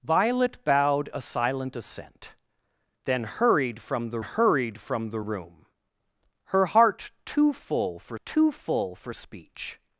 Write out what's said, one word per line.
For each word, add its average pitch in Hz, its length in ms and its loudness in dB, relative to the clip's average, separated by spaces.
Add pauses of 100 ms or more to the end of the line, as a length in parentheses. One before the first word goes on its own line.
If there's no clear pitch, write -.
Violet 240 600 2
bowed 143 500 2
a 139 80 -6
silent 131 540 -2
assent, - 580 -12 (680)
then 127 200 -2
hurried 131 560 0
from 120 300 -4
the 117 100 -4
hurried 131 580 0
from 113 320 -4
the 110 100 -4
room; 87 460 -8 (800)
her 190 220 2
heart 220 440 4 (140)
too 294 280 2
full 101 440 -2
for 113 280 -12
too 311 260 2
full 107 420 -2
for 120 180 -10
speech. - 680 -14 (200)